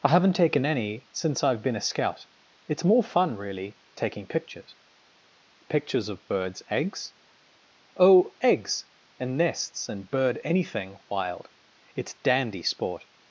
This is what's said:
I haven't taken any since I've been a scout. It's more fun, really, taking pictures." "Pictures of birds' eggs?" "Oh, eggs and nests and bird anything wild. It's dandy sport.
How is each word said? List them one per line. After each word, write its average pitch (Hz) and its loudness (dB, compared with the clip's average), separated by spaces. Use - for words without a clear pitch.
I 135 4
haven't 180 6
taken 156 2
any 117 -2
since - -2
I've 123 0
been 120 -2
a 104 -4
scout. - -4
It's - -4
more 208 4
fun, 175 0
really, 98 -8
taking 107 -4
pictures." - -6
"Pictures 131 -2
of 95 -10
birds' 95 -2
eggs?" 139 -4
"Oh, 185 6
eggs 180 0
and 131 -4
nests - -2
and 98 -10
bird 131 0
anything 104 -2
wild. 92 -4
It's - -8
dandy 123 -2
sport. 98 -6